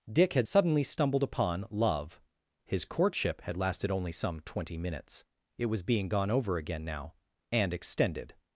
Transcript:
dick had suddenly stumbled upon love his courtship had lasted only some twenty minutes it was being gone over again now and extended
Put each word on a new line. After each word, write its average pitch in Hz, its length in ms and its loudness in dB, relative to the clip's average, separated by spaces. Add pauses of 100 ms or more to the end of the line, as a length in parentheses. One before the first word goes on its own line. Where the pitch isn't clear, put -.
(100)
dick 170 220 4
had 120 160 2
suddenly 165 380 4
stumbled 139 400 2
upon 98 480 0
love 90 500 0 (440)
his 92 200 -2
courtship - 580 -2
had 87 140 -4
lasted 92 340 -2
only 90 200 -2
some 82 300 -2
twenty 87 360 -6
minutes 82 480 -6 (320)
it 120 100 -2
was 104 160 -2
being 101 260 2
gone 98 220 0
over 110 260 0
again 80 280 -4
now 73 300 -6 (360)
and 101 220 2
extended 85 640 -2 (200)